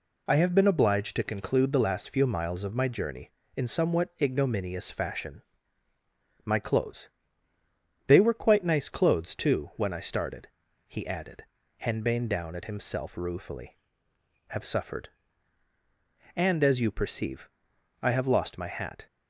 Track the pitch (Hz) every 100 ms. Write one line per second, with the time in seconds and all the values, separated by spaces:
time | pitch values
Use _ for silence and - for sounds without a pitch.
0 | _ _ - 143 180 180 202 160 110 101
1 | 104 - - 101 - 131 135 139 101 92
2 | - 135 135 92 85 90 101 117 131 120
3 | 78 64 - _ _ - 123 - 165 170
4 | 175 _ 139 131 135 107 92 90 - -
5 | 85 - - 73 _ _ _ _ _ _
6 | _ _ _ _ - 107 - 131 - -
7 | - _ _ _ _ _ _ _ _ _
8 | - 147 220 226 - 208 175 156 - -
9 | 180 90 80 - 156 98 73 - 101 85
10 | - 107 80 62 - _ _ _ _ -
11 | - 90 78 - - _ _ _ 117 110
12 | 113 120 117 92 82 87 - 104 - 95
13 | 73 - 87 87 - 65 60 _ _ _
14 | _ _ _ _ _ 107 - 104 - 64
15 | - _ _ _ _ _ _ _ _ _
16 | _ _ - - 185 170 143 127 113 -
17 | 104 - 85 65 - _ _ _ _ _
18 | 127 127 131 113 - - 87 - 92 -
19 | - _